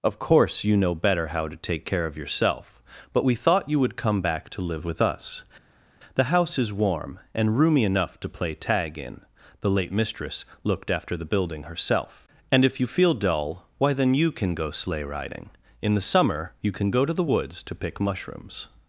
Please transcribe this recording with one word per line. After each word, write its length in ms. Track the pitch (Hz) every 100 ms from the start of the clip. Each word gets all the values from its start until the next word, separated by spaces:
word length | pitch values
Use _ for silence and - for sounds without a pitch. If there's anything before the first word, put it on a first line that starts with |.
"Of 140 | 107 -
course, 460 | - 160 101 -
you 120 | 104
know 200 | 104 92
better 320 | 82 101 87 78
how 200 | 80 80
to 80 |
take 300 | 78 - 82
care 220 | - 92 82
of 100 | 73
yourself. 640 | 73 - 104 65 - _ - - -
But 120 | 127
we 120 | 127 120
thought 320 | - 185 -
you 120 | 147
would 180 | 127 -
come 240 | 113 104
back 260 | 85 80 -
to 120 | -
live 240 | 87 80 85
with 160 | 82
us. 420 | 107 - - - - - _ _ _ _ - -
The 180 | 123
house 240 | 180 175 -
is 140 | 110
warm, 480 | 101 104 80 71 - _
and 240 | - 110 110
roomy 280 | 160 151
enough 340 | 104 95 85 -
to 80 | 95
play 260 | - 85 78
tag 420 | - 104 80 78
in. 220 | 64 50 _ _ - _
The 100 | 101
late 220 | 98 90
mistress 520 | 101 110 - 76 - - -
looked 260 | 107 95 -
after 260 | 87 - 87
the 140 | 80
building 340 | 101 90 78
herself. 600 | 71 80 - 107 - - _ _ _
And 140 | 131
if 160 | 131 -
you 80 | 127
feel 260 | - 180
dull, 540 | 123 98 78 76 87 _ _
why 140 | 143
then 220 | 135 131
you 180 | 135 165
can 240 | 151 95 82
go 160 | 78
sleigh 320 | - - 78
riding. 460 | 71 71 69 - - - _ _
In 140 | 107
the 60 | 104
summer 540 | - 185 143 76 85 _
you 120 | 107
can 180 | - 101
go 140 | 120 143
to 80 |
the 160 | 170 165
woods 340 | 107 71 -
to 100 | -
pick 260 | - 85 -
mushrooms." 680 | 101 92 - - - - - -